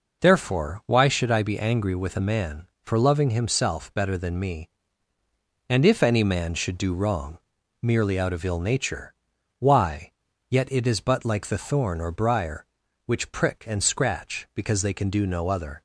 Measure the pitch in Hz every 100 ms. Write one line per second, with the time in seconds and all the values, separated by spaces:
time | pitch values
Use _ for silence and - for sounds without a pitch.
0 | _ _ 175 185 - 92 73 95 - 120
1 | 139 - 120 113 107 101 110 120 101 90
2 | 92 - 98 110 85 76 87 _ - 113
3 | 135 143 143 113 117 - 117 82 - -
4 | 98 92 90 87 98 80 82 _ _ _
5 | _ _ _ _ _ _ _ 127 170 226
6 | 131 117 104 90 85 82 - 92 98 87
7 | 104 87 69 80 _ _ _ _ 117 113
8 | 101 95 92 87 92 85 90 131 - -
9 | - _ _ _ _ _ 131 139 87 76
10 | - _ _ _ _ 127 131 131 120 113
11 | - 127 113 104 - 101 - 143 110 85
12 | 85 82 110 120 82 76 _ _ _ _
13 | - 117 - - 165 - - 104 - -
14 | 127 87 - - - - 104 104 101 95
15 | 101 104 98 87 85 95 76 71